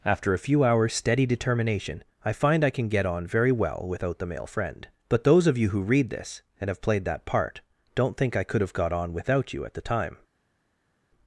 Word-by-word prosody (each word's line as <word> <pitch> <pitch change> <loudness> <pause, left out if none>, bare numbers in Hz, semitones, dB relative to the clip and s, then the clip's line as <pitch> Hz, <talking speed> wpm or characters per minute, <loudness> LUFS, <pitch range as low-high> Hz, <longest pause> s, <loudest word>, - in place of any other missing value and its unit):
After 100 -1 +1
a 90 - 0
few 145 +6 +3
hours' 115 -2 +4
steady 125 +3 +2
determination, 120 -4 -1 0.2
I 105 - 0
find 150 +7 +3
I 140 - +4
can 125 -4 -3
get 105 -2 +1
on 85 -1 -3
very 115 +7 +3
well 110 -6 -1
without 90 -1 -5
the 95 - -6
male 85 -2 -8
friend. - - -6 0.2
But 120 -1 +2
those 170 +5 +8
of 155 -6 +4
you 110 -3 +2
who 100 0 -1
read 130 +8 +3
this - - -9 0.2
and 100 - -4
have 95 - -5
played 105 -4 0
that 80 -5 -4
part, - - -2 0.3
don't - - 0
think 130 -3 0
I 95 -2 0
could 115 - -1
have 95 - -2
got 85 0 -1
on 85 0 -3
without 130 +10 -1
you - - -6
at - - -12
the - - -8
time. - - -3
110 Hz, 225 wpm, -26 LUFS, 95-130 Hz, 0.3 s, those